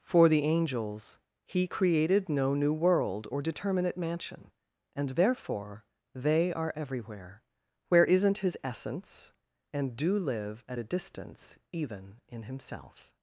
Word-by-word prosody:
For 170 -2 +7
the 155 -2 +4
Angels 130 -10 -1 0.3
he 180 0 0
created 180 +2 +2
no 140 -2 +1
new 145 +1 +2
World, 155 - +2
or 140 +3 -3
determinate 180 +3 -1
mansion, 170 -1 -6 0.4
and 140 -1 -3
therefore 115 - -1 0.3
they 155 +7 +2
are 160 -1 -3
everywhere 110 -9 -8 0.5
where 170 -1 +9
isn't 195 +2 +4
his 185 -3 -1
Essence, 125 -3 -7 0.4
and 135 -5 -3
do 175 +8 +1
live 115 - -4
at 125 -1 -7
a 120 - -3
distance 180 - -7 0.2
even 110 - -7
in 115 -2 -11
himself. 130 +4 -12
150 Hz, 130 wpm, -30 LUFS, 120-175 Hz, 0.5 s, where